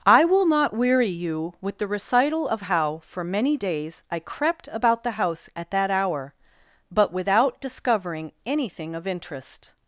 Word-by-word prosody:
I -, -, +9 dB
will 380 Hz, +1 st, +4 dB
not 300 Hz, -5 st, +3 dB
weary 250 Hz, 0 st, +3 dB
you 170 Hz, -1 st, -4 dB
with 195 Hz, +1 st, -5 dB
the 210 Hz, -, -2 dB
recital 250 Hz, +10 st, +1 dB
of 225 Hz, -5 st, -2 dB
how 165 Hz, -5 st, 0 dB
for 180 Hz, +1 st, -7 dB
many 220 Hz, +12 st, +1 dB
days 165 Hz, -, -4 dB
I 170 Hz, -, -3 dB
crept 325 Hz, -, -2 dB
about 230 Hz, +1 st, +2 dB
the 240 Hz, -, -1 dB
house 180 Hz, -7 st, -2 dB
at 170 Hz, 0 st, -8 dB
that 195 Hz, 0 st, +1 dB
hour, 170 Hz, -8 st, -1 dB, 0.6 s
but 205 Hz, +3 st, +3 dB
without 200 Hz, +8 st, +2 dB
discovering 190 Hz, -, -2 dB
anything 220 Hz, -, -3 dB
of 165 Hz, +2 st, -8 dB
interest. 175 Hz, -8 st, -8 dB
195 Hz, 165 wpm, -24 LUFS, 170-245 Hz, 0.6 s, I